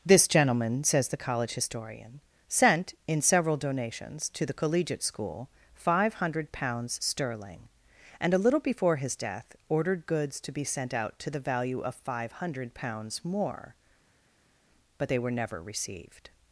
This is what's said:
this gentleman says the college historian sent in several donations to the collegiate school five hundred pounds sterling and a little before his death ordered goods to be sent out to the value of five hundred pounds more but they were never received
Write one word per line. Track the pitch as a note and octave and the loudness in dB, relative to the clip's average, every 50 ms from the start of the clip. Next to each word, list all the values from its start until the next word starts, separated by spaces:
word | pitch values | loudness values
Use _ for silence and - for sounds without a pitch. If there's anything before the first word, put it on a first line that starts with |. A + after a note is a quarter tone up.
| _ | _
this | E3 G3 F3 - | 8 8 8 8
gentleman | - - D#3+ D3 C3+ A#2+ A#2+ A#2 A2+ A#2 C3+ D3 | 6 6 6 6 6 4 2 2 0 0 0 0
says | - - C#3+ B2 - | 2 2 2 2 2
the | - - - | -4 -6 -4
college | - B2 A#2 A#2+ A2+ - | -2 0 0 -2 -2 -2
historian | B2+ - - - A#2 A2 A2 A2 A2 A2 A2 B2 C#3+ _ _ _ _ _ | -4 -4 -4 -4 -8 -10 -10 -14 -14 -14 -16 -18 -20 _ _ _ _ _
sent | _ - - B3+ A#3 E3+ D#3 F#3 - - _ _ | _ 4 6 8 8 6 4 0 -6 -12 _ _
in | - D#3+ D3+ | -2 0 2
several | - - F#3+ F3+ D#3+ D#3+ D3+ | 4 6 6 6 4 2 0
donations | C#3 D3 C#3 C3+ C3+ A#2+ A2+ - - - - - D#3 - - | 0 0 -2 -2 -2 -4 -6 -8 -10 -12 -12 -10 -8 -8 -8
to | - - D#3+ | -4 -4 -4
the | B2+ - | -4 -2
collegiate | - E3 D3+ D#3+ F3 E3+ - B2+ - - | -2 0 2 2 2 2 0 -2 -2 -2
school | - - - G#2+ F#2 D#2 F#2 B2 - _ _ - - - | -4 -4 -4 -6 -6 -6 -8 -10 -12 _ _ -20 -20 -20
five | - - F3 E3+ F3+ G#3 A3 - | -2 0 2 4 4 2 2 0
hundred | - F#3 E3 D3+ D#3+ D#3 - | -2 -4 -2 -2 -4 -6 -6
pounds | - - C#3+ B2+ A#2+ A#2+ A#2+ A#2+ - - - | -6 -4 -4 -2 -2 -4 -4 -6 -6 -4 -4
sterling | - - - C#3+ B2 A#2 G#2+ G2+ G2 E2+ - - - _ _ _ _ _ - - - - - | -4 -2 -2 -2 -4 -4 -6 -10 -14 -16 -18 -20 -20 _ _ _ _ _ -20 -20 -20 -8 -2
and | - E3+ F#3 | 2 2 2
a | F#3 | 6
little | G3 A#3+ C4+ D#4 | 6 4 4 4
before | - C#4+ A#3 - F#3+ F3 E3 | 2 0 -2 2 2 2 2
his | C3+ C#3 B2 - | 2 0 -4 -4
death | - B2 A2 F#2 G#2 - _ - - _ _ | -4 -6 -6 -6 -8 -12 _ -20 -20 _ _
ordered | D#3 D#3 D#3+ F3+ F#3+ F3 D#3 | 0 0 2 0 -2 -2 -2
goods | - E3 D3+ D3 C#3 - - | -2 0 0 0 -2 -6 -10
to | - - | -12 -8
be | C3+ D3+ C#3+ | -6 -6 -4
sent | - - C#3+ C3 B2 C3+ | -4 -4 -4 -4 -4 -2
out | A#2 G#2+ - _ _ | -4 -4 -4 _ _
to | - D#3 | -8 -6
the | C#3+ D3 | -6 -4
value | C3 C#3+ B2+ B2 B2 B2+ B2+ B2 | -4 -2 0 0 0 0 -2 -4
of | - B2+ - | -4 -6 -8
five | - _ - B2+ A#2 A#2 A#2 | -8 _ -6 -6 -4 -6 -8
hundred | - - F3+ E3+ C#3+ C3 B2+ A#2+ _ | -8 -8 -8 -6 -6 -6 -8 -10 _
pounds | - - B2 A2 A2 G#2+ A2 - - - | -8 -8 -6 -6 -6 -8 -8 -10 -8 -6
more | E3+ F#3 G#3 G3 C#3 - - - - - _ _ _ _ _ _ _ _ _ _ _ _ _ _ _ _ _ _ _ _ _ _ _ _ | -4 -2 -2 -2 -2 -4 -8 -14 -18 -20 _ _ _ _ _ _ _ _ _ _ _ _ _ _ _ _ _ _ _ _ _ _ _ _
but | _ C#3+ | _ -2
they | C3+ C3 | 0 0
were | B2 A#2+ B2 | 0 0 0
never | B2 A#2+ A#2 A2 G#2+ E2+ | -2 -2 -2 -4 -6 -8
received | E2+ G2 G#2 - - - G2 F2 - - - - _ - _ _ _ _ | -10 -8 -8 -8 -8 -8 -8 -12 -14 -18 -20 -20 _ -20 _ _ _ _